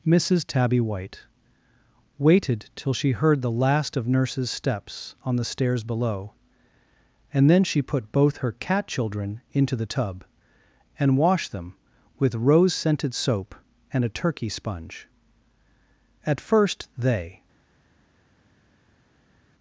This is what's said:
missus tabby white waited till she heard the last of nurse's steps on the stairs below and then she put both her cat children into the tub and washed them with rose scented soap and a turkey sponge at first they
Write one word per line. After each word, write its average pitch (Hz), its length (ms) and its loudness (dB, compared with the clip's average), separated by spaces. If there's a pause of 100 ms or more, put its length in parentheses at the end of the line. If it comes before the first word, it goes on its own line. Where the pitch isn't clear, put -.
missus 170 400 2
tabby 123 360 0
white 101 400 -4 (960)
waited 139 580 2
till - 180 -2
she 139 180 0
heard 143 320 2
the 123 80 -2
last 135 440 0
of 117 120 -2
nurse's 131 420 0
steps - 640 -8 (100)
on 127 120 -2
the 120 100 -2
stairs 123 380 -2
below 110 480 -4 (1000)
and 139 200 6
then 185 120 6
she 151 200 0
put 117 280 -6
both 143 260 2
her 120 160 -4
cat 202 340 -4
children 104 540 -6 (100)
into 139 240 0
the 113 100 -4
tub 101 400 -6 (760)
and 135 200 2
washed 175 340 0
them 90 220 -10 (440)
with 131 160 2
rose 151 400 4
scented 147 400 -2
soap 101 400 -2 (380)
and 131 140 0
a 107 100 -6
turkey - 320 -4
sponge 87 580 -10 (1200)
at 147 140 0
first - 560 0
they 107 460 -2 (2250)